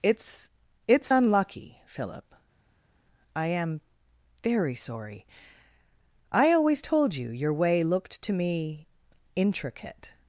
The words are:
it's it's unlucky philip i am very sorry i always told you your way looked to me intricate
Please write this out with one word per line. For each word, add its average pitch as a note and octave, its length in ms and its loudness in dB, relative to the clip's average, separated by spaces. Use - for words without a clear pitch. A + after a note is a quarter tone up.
it's - 460 -2
it's C4+ 260 4
unlucky G#3+ 720 2
philip - 400 -10
i D#3+ 120 -4
am E3+ 340 -4
very G3+ 320 0
sorry G#2+ 520 -8
i D4+ 220 4
always D4+ 280 4
told D4 340 2
you A#2+ 140 -6
your C3+ 240 -2
way E3+ 300 2
looked F3 400 -2
to G#3 100 -4
me E3 540 -4
intricate - 800 -4